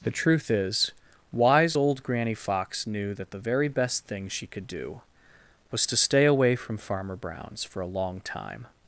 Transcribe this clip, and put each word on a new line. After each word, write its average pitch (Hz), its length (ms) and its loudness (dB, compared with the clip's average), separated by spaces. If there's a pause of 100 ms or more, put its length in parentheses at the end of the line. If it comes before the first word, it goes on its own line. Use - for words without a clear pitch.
The - 80 0
truth - 380 2
is, 98 420 0 (400)
wise 147 460 6
old 143 300 2
Granny 117 300 0
Fox - 520 -4
knew 101 280 -4
that 95 160 -10
the 98 80 -10
very 123 280 0
best 127 400 -2
thing 98 220 -8
she - 180 -8
could 95 220 -12
do 76 320 -8 (720)
was 123 140 -2
to 123 100 -2
stay 139 280 4
away 135 300 6
from 113 220 -6
Farmer 95 400 -6
Brown's - 500 -10
for - 140 -8
a 87 60 -4
long 92 360 -4
time. 50 460 -10 (180)